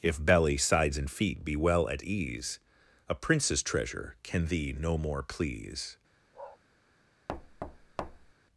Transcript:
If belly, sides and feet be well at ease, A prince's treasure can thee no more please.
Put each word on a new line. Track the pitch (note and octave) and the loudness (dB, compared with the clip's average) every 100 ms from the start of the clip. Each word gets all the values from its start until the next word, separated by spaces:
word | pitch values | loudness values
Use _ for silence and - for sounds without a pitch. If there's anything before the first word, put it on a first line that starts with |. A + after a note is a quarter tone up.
If | - D#2 | 0 2
belly, | D#2 F2+ D#2 C#2+ | 6 6 6 4
sides | - E2 D#2 C#2+ | 4 4 4 0
and | C#2+ | -4
feet | - G2+ - | 0 0 0
be | D#2+ D2 | -4 2
well | E2 F2 D#2 | 4 4 2
at | C#2+ | -4
ease, | - G#2 C#2 A#1 - - _ _ _ _ - | -4 -4 -4 -6 -8 -10 _ _ _ _ -6
A | |
prince's | E2 - D#3+ - D2 | -4 2 2 2 0
treasure | - D2+ A1+ - - - | 0 -2 -2 -8 -12 -14
can | - F#2 D#2+ | -4 -2 0
thee | F2 C#2 | 0 -2
no | C#2 E2 D#2+ | -2 -2 0
more | D#2 C#2+ | -2 -4
please. | C#2 - D#2 A#1 G1+ - - - _ _ _ - - - _ _ _ _ _ _ - - - - - - - - - - - _ _ | -6 -4 -4 -4 -10 -10 -12 -14 _ _ _ -18 -16 -18 _ _ _ _ _ _ -10 -10 -12 -14 -14 -14 -12 -10 -10 -14 -20 _ _